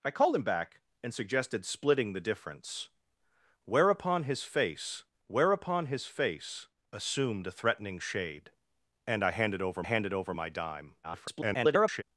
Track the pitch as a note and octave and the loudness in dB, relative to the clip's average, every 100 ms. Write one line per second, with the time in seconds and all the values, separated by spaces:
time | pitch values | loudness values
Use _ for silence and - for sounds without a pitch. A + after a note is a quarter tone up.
0 | C#3 - D#4 A#3+ A2 E2+ E2+ - _ _ | -6 4 4 6 2 0 -2 -10 _ _
1 | A#2+ - G2+ C3 B2 A2 F2+ - C#3+ C#3 | -8 -6 0 0 0 -4 -4 -2 2 4
2 | G#2+ F#2+ F2+ G#2 E2 D2 - - - _ | 2 -2 -4 -4 -6 -12 -12 -10 -12 _
3 | _ _ _ _ _ _ - B2 F#3+ G3 | _ _ _ _ _ _ 0 4 4 4
4 | F3+ F3+ C#3 B2+ - D3 G2+ D2 - - | 0 0 0 -4 -2 0 0 -2 -10 -10
5 | - _ _ G#2+ F3 G3 F3+ F3 D3+ C3 | -14 _ _ 2 4 4 0 -2 -2 -4
6 | - - B2+ D#2 - - - _ _ G#2 | -6 -2 -2 -2 -10 -12 -16 _ _ -8
7 | - - C3 G2+ F#2 - A2+ A2 G#2 F#2 | -4 0 0 -2 -6 0 0 0 -4 -8
8 | - G2+ F2 D2+ - _ _ _ _ _ | -4 -4 -4 -8 -18 _ _ _ _ _
9 | - A2 F#2 G#2 A2 F#2+ F#2 F2+ E2+ A2+ | -2 2 2 4 0 2 -2 -2 -2 0
10 | G2+ F#2+ F#2+ E2 E2 E2 E2 D2+ D2 _ | 0 -2 -2 -4 -4 -4 -6 -6 -14 _
11 | E2 - - - A2 G2+ C3+ E3 G#3+ - | -12 -10 -10 -4 -2 4 4 4 2 0
12 | - | -10